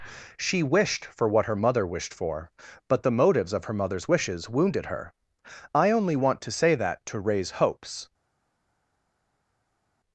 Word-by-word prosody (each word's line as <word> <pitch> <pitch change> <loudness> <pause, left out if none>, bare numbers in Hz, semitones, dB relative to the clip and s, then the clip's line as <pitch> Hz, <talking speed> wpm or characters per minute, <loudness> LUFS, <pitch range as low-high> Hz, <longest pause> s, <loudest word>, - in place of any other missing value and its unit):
She 185 -4 0
wished 180 +9 +2
for 115 - -2
what 110 -1 +3
her 110 -2 -3
mother 115 0 +2
wished 90 - -7
for, 80 +3 -6 0.4
but - - +2
the 130 - +2
motives 160 +12 +3
of - - -3
her 115 - -6
mother's 95 -1 -4
wishes 105 - 0
wounded 155 +12 0
her. - - -8 0.6
"I 200 - +5
only 200 -9 +2
want 135 0 +1
to 115 - -9
say 165 +9 +4
that - - -4
to 110 - -6
raise 100 -3 -1
hopes...." - - -2
120 Hz, 155 wpm, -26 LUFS, 100-165 Hz, 0.6 s, I